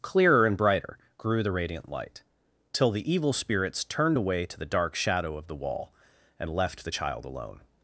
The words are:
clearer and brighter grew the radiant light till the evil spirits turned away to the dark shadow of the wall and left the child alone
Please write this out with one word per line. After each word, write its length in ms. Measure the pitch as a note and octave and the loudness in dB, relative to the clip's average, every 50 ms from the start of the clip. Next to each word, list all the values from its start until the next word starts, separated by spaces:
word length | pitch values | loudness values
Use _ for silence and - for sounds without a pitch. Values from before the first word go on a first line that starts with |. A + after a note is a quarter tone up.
clearer 440 | - - - F#3+ F#3 F3+ D3+ A#2+ A2 | -14 0 2 6 6 8 8 8 6
and 120 | A2 G2+ | 6 4
brighter 400 | F2+ G#2+ G#2 G2 F#2 - - - _ _ _ _ | 4 4 4 4 2 0 -6 -16 _ _ _ _
grew 260 | - - A2 A2+ A2+ G#2+ | -6 -2 0 0 2 2
the 80 | G#2 | 0
radiant 380 | F#2 F2+ F2 E2 E2 D2+ - - | 0 0 -2 -2 -4 -8 -8 -8
light 340 | C#2+ C2 G#1+ - _ - _ _ _ _ _ _ _ _ _ _ - | -8 -8 -8 -10 _ -20 _ _ _ _ _ _ _ _ _ _ 0
till 180 | - C3+ A#2 | 2 2 2
the 200 | G2+ G#2+ - D3+ | 2 0 -2 -2
evil 220 | F3 F#3 D3+ D3 B2+ | -2 0 0 0 0
spirits 500 | - - - A2 F#2+ F#2+ F2+ - - - | 0 -2 0 0 0 0 0 -2 -6 -8
turned 340 | _ - - D3+ E3 D#3+ | _ -2 0 0 2 2
away 300 | C3 G2+ F#2+ F#2 F2 F2 | 2 2 0 0 -2 -2
to 120 | - - | -6 -8
the 80 | - E2+ | -12 -8
dark 300 | D#2+ - F#2 F2 E2 - | -2 0 0 0 -2 -4
shadow 420 | - - G#2+ F#2 F2+ E2 D#2+ D#2 | -4 -2 0 0 0 -2 -4 -6
of 120 | D2+ D#2 - | -8 -10 -10
the 80 | D#2+ | -10
wall 360 | C#2+ C2+ C#2 A#1+ - - _ _ _ _ _ _ _ _ _ _ _ | -8 -6 -6 -6 -6 -10 _ _ _ _ _ _ _ _ _ _ _
and 120 | E2 E2 | -10 -4
left 340 | D#2 F2+ F#2 E2+ - - - | -2 -2 -2 -2 -4 -8 -10
the 80 | E2 | -8
child 360 | - - - D2 B1+ A1+ B1+ | -6 -6 -6 -6 -6 -8 -10
alone 360 | C2+ C2 B1+ A1+ G#1 G1+ - - _ _ _ | -12 -12 -12 -12 -12 -14 -20 -20 _ _ _